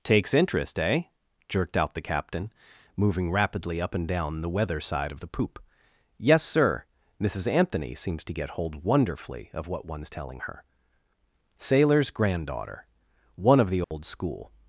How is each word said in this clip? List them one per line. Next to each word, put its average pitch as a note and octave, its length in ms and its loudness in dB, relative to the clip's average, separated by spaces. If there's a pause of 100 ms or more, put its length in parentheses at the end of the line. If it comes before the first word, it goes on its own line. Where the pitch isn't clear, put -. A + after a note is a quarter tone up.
"Takes G#2+ 300 4
interest C3 460 2
eh?" G#2+ 240 0 (440)
jerked F#2 280 -2
out D#2 180 0
the D#2+ 80 -6
captain E2+ 480 -4 (460)
moving F#2 360 0
rapidly E2+ 480 0
up F2 140 -4
and F2 120 -2
down D#2+ 360 -2
the E2+ 80 -4
weather F2+ 280 0
side D2 320 -4
of C#2+ 100 -12
the - 60 -10
poop. - 360 -6 (560)
"Yes, D3+ 260 4
sir. A#2 400 2 (340)
Missus G2 300 0
Anthony G2+ 460 0
seems E2 300 -4
to F2 100 -8
get D2 180 -6
hold D#2 320 -6
wonderfully F2 720 0
of D2+ 140 -6
what F2 180 -6
one's D2+ 240 -8
telling C2 300 -10
her." - 240 -12 (920)
"Sailor's D3 540 4
granddaughter. C#2 760 -2 (500)
One B2+ 240 6
of G2 100 4
the F#2 100 2
old D#2 240 -6
school. B1+ 480 -6 (160)